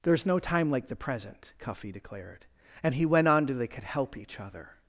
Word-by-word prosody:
"There's 170 0 +3
no 180 -1 +3
time 170 -3 +1
like 130 -3 -2
the - - -8
present," - - -9
Cuffy 105 - -10
declared. 95 -2 -15 0.4
And 160 - +1
he 160 +5 0
went 160 0 +5
on 150 -1 +6
to 135 - -2
they 120 -2 -3
could - - -14
help 140 -3 -4
each 105 0 -13
other. 95 -5 -14
135 Hz, 220 wpm, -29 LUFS, 105-160 Hz, 0.4 s, on